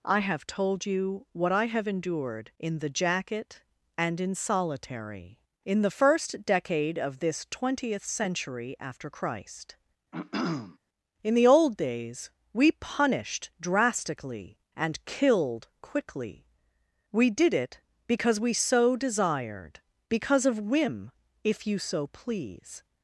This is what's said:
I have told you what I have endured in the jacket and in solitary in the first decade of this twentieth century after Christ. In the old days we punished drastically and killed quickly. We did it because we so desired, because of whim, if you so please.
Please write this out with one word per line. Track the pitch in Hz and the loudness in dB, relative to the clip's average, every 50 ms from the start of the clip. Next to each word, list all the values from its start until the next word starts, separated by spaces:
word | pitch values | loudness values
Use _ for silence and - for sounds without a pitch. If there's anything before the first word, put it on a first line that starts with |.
| - | 0
I | - 190 208 | 2 2 2
have | 196 196 170 143 - | 2 0 -2 -4 -4
told | - - - 196 190 196 185 - | -10 -4 0 0 0 0 -2 -2
you | 202 190 190 190 190 196 196 - _ | -2 -2 -2 -2 -2 -4 -6 -10 _
what | _ 170 175 175 | _ -2 0 2
I | 185 202 226 | 2 2 0
have | 226 226 233 202 | 0 -2 -2 -2
endured | 214 196 185 170 180 170 156 135 123 110 110 110 - _ | -2 -4 -2 -2 -2 -2 -2 -2 -4 -6 -8 -10 -14 _
in | _ 160 165 165 151 | _ -6 -4 -4 -2
the | 151 147 | -4 -4
jacket | 135 - 180 170 175 185 190 - 220 214 - _ - - _ _ _ _ _ _ _ | -2 0 2 2 2 0 -2 -4 -6 -8 -8 _ -20 -20 _ _ _ _ _ _ _
and | - 170 170 170 165 | -2 -2 -2 0 -2
in | 185 190 190 | -2 -2 -2
solitary | - - - 214 185 180 165 143 123 - - 131 113 110 107 104 95 87 87 104 _ _ _ _ _ _ | -4 -2 0 0 0 2 0 -4 -6 -8 -10 -10 -8 -8 -10 -10 -12 -14 -16 -20 _ _ _ _ _ _
in | - 196 214 208 | 0 2 2 2
the | 196 | 2
first | - - 277 277 311 320 - - - - 208 | 2 6 6 6 6 4 0 -6 -10 -8 0
decade | - 196 180 _ - 180 151 147 156 165 | 2 2 2 _ 0 0 0 0 0 -2
of | 165 131 143 135 131 | -2 -4 -4 -4 -2
this | 175 165 151 - - _ | -2 -2 -2 -2 -8 _
twentieth | - - 254 254 262 254 - 233 208 196 - | -8 -4 -2 -2 -2 -2 -4 -6 -6 -6 -6
century | - - - 220 185 180 - - 147 127 120 117 127 135 - | -8 -4 -2 -2 -2 -2 -4 -6 -6 -8 -8 -8 -8 -10 -10
after | - 135 123 _ - 147 | -10 -12 -10 _ -12 -14
Christ. | - - - 160 123 101 - - - - - - - _ _ _ _ _ _ _ - 170 - - - - 254 180 160 135 110 90 82 _ _ _ _ _ _ _ _ _ | -8 -4 -4 -4 -4 -4 -8 -12 -18 -18 -18 -20 -20 _ _ _ _ _ _ _ -10 -10 -10 -6 -4 -2 -2 -2 -2 -4 -6 -12 -16 _ _ _ _ _ _ _ _ _
In | - 214 | -4 0
the | 233 240 240 | 4 6 8
old | 247 269 320 330 285 208 | 8 8 8 8 4 2
days | - 165 127 120 117 117 117 120 - - - _ _ _ _ | -2 -2 -2 -2 -6 -8 -10 -10 -12 -16 -18 _ _ _ _
we | - 214 277 320 | 2 4 4 4
punished | - _ - - - - 285 277 214 123 104 - - - - - _ _ | 4 _ -14 -8 0 2 2 4 2 0 -2 -6 -10 -10 -10 -14 _ _
drastically | 160 180 180 202 233 247 - - - - 151 - - 135 120 107 92 117 - _ _ _ _ | -4 0 2 4 4 2 2 -2 -6 -6 -8 -8 -8 -8 -8 -8 -10 -14 -18 _ _ _ _
and | - 151 160 151 - _ | -4 -4 -4 -4 -8 _
killed | - - - 277 277 240 190 151 127 117 113 - _ _ _ | -12 -2 2 4 4 6 4 2 0 -2 -6 -8 _ _ _
quickly. | - - - 196 - - - 143 123 101 76 - _ _ _ _ _ _ _ _ _ _ _ _ _ _ | -20 -6 -6 -6 -6 -6 -10 -8 -8 -8 -10 -16 _ _ _ _ _ _ _ _ _ _ _ _ _ _
We | - 214 247 247 | 2 4 4 4
did | 208 - 330 339 208 | 4 4 4 4 4
it | 143 123 - - - _ _ _ _ _ | 2 -2 -4 -10 -20 _ _ _ _ _
because | - 240 220 - 240 220 208 | -2 -2 2 2 0 2 2
we | 226 240 | 0 -2
so | 220 - - - 262 240 240 240 254 | -2 -2 0 2 4 6 6 4 4
desired, | 226 269 262 208 208 196 170 151 135 123 110 104 98 87 76 _ - _ _ _ _ _ _ | 2 -2 -2 0 0 2 2 0 -2 -4 -6 -10 -12 -14 -16 _ -20 _ _ _ _ _ _
because | 226 220 - - 285 269 226 | -2 -2 2 2 2 4 4
of | 269 233 214 | 2 0 0
whim, | 208 202 262 311 311 196 123 101 95 123 _ _ _ _ _ _ | -2 0 0 2 2 0 -2 -6 -10 -14 _ _ _ _ _ _
if | _ 208 208 - - | _ 0 0 0 -2
you | 214 208 190 | -4 -2 -2
so | - - - 156 143 143 | -2 -2 -2 -2 -2 -4
please. | - - - 247 233 196 135 101 87 - _ - - - _ _ _ _ | -8 -12 -8 -6 -6 -6 -6 -8 -12 -14 _ -20 -20 -20 _ _ _ _